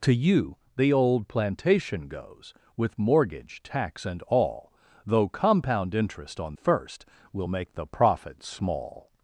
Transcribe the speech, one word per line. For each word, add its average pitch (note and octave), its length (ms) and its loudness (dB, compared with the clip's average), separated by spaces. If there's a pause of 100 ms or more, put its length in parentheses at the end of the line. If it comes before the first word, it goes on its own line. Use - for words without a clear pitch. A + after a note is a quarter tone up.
To B2+ 140 4
you C3+ 420 2 (200)
the C#3 140 4
old B2+ 360 2
plantation G#2 800 0
goes, - 480 -14 (200)
With A2+ 220 -2
mortgage, G#2 640 0
tax, - 420 -6
and F2 200 -6
all, D#2+ 500 0 (320)
Though G#2 240 2
compound B2+ 640 0
interest G#2 460 -4
on D#2 160 -8
first, - 500 -2 (280)
"Will F#2 160 -4
make F#2 300 -6
the F2 100 -8
profit - 560 0
small. - 680 -6 (140)